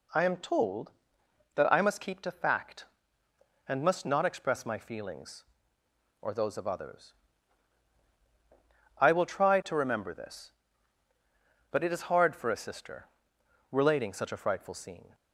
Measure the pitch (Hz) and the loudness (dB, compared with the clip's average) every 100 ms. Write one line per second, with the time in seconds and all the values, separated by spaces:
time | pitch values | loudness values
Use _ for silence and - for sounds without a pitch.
0 | _ 156 180 180 - 339 104 101 151 _ | _ 2 2 0 -2 0 0 -2 -12 _
1 | _ _ _ _ _ - 147 156 202 - | _ _ _ _ _ 6 6 8 4 0
2 | - 185 180 - 160 117 - - - _ | -10 -8 -8 -2 0 0 -2 -20 -20 _
3 | _ _ _ _ _ _ - 135 160 185 | _ _ _ _ _ _ -6 0 0 0
4 | 160 147 175 - - 123 120 104 - 110 | 0 0 0 -2 -2 -2 -4 -8 -8 -10
5 | 101 73 - - _ _ _ _ _ _ | -8 -12 -16 -20 _ _ _ _ _ _
6 | _ _ - 107 107 107 98 90 71 - | _ _ -6 -2 -4 -2 -4 -6 -8 -14
7 | - _ _ _ _ _ _ _ _ _ | -20 _ _ _ _ _ _ _ _ _
8 | _ _ _ _ _ _ _ _ _ - | _ _ _ _ _ _ _ _ _ 4
9 | 139 165 165 - 196 196 - 156 131 113 | 4 4 0 2 4 4 0 -2 0 -2
10 | 90 82 - - - _ _ _ _ _ | -4 -10 -14 -14 -20 _ _ _ _ _
11 | _ _ _ _ _ _ _ 143 170 170 | _ _ _ _ _ _ _ -2 0 -4
12 | - 175 170 131 120 101 - - - 65 | 2 4 4 2 -4 -2 -6 -12 -14 -16
13 | - _ _ _ _ _ _ 131 143 151 | -18 _ _ _ _ _ _ 2 2 2
14 | 107 - - 107 107 92 - 92 - 90 | -2 -6 -8 -4 -2 -2 -6 -14 -14 -16
15 | 87 _ _ | -20 _ _